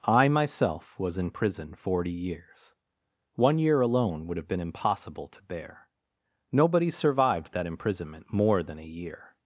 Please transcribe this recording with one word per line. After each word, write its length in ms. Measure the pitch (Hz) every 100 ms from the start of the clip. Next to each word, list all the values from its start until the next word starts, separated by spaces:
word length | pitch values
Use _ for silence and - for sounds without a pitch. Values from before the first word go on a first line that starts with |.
I 260 | - 117 139
myself 680 | 151 143 - 110 80 - -
was 220 | 92 87
in 100 | 87
prison 460 | - 107 85 76
forty 360 | 76 98 90 87
years 640 | 87 90 80 - - - _ _ _ _ _ _
one 240 | - 127 160
year 220 | 156 147
alone 440 | 123 123 113 78
would 120 | 82 87
have 100 | 80
been 120 | 90
impossible 680 | 85 - 107 98 - 78 71
to 160 | -
bear 460 | - 87 76 - _ _ _ _ _ _ _
nobody 380 | 131 165 170 170
survived 640 | - 156 135 131 90 78
that 140 | 90 85
imprisonment 680 | 82 113 95 78 80 -
more 300 | 101 107 98
than 160 | 80 78
a 140 | 80
year 420 | 82 87 76 - _